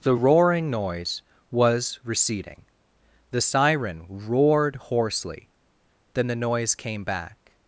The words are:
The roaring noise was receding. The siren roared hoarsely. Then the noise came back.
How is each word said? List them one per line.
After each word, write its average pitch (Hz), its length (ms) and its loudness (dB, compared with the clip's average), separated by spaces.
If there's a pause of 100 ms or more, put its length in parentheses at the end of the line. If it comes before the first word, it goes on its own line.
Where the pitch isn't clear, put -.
The 131 140 4
roaring 160 580 4
noise 90 520 -6 (280)
was 120 540 2
receding. 110 580 -4 (680)
The 123 80 0
siren 131 680 0
roared 135 680 2
hoarsely. 107 720 -4 (640)
Then 123 160 -2
the 120 80 -4
noise 117 380 -2
came 110 280 -8
back. 90 500 -8 (140)